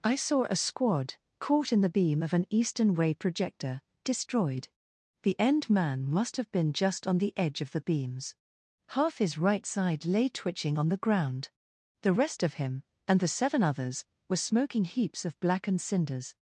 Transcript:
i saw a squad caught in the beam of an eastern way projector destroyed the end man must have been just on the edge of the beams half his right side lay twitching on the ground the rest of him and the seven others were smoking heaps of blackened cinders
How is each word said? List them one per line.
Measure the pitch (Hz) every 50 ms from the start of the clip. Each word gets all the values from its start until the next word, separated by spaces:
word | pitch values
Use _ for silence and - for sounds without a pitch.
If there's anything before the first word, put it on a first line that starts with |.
| -
i | 214 254
saw | 277 - - 302 269 247 -
a | 190
squad | - - - - - 262 233 175 139 131 - - _ _ _ _ _
caught | - - 294 302 294 -
in | 240 208
the | 196
beam | 180 - 202 180 160 147 151
of | 160 147
an | 185 175 180 _
eastern | - 220 233 - - - 226 208 180
way | 160 165 160 156
projector | _ - 185 170 - 196 175 _ _ - 131 127 135 _ _ _ _ _
destroyed | - 247 - - - - 240 185 143 131 127 - _ _ _ _ _ _ _ _ _ _ _
the | - 202 185 -
end | 208 254 294 302 285 -
man | 208 196 170 147 135 131 131 135
must | 147 185 240 - -
have | - 233 _
been | - 185 160 151
just | 143 - 196 196 185 - -
on | 196 180 175
the | 202 202 _
edge | - 180 156 143 -
of | 151 131
the | - 156
beams | - - 165 147 131 127 127 131 - - - _ _ _ _ _ _ _ _ _ _ _
half | - 262 294 330 - -
his | 220 165 143
right | 151 165 196 208 190 -
side | - - 202 185 180 160 147 -
lay | 170 185 214 254 262
twitching | - - - 175 175 - - 151 147 151
on | 151 160
the | 190
ground | 190 - 220 214 190 156 131 127 131 135 - _ _ _ _ _ _ _ _ _ _ -
the | 196
rest | 180 202 285 320 - - -
of | 156 -
him | - 139 131 127 135 - _ _ _ _ -
and | 190 185
the | 185
seven | 160 - - 247 277 - 277 196
others | 151 135 - 131 127 127 - - _ _ _ _ _
were | 190
smoking | 170 - - 214 233 277 - - 226 185
heaps | 170 - 254 226 160 - - -
of | 175 - _
blackened | - 175 180 190 - 208 190 180
cinders | - - 202 180 160 139 135 127 127 - - _ _ _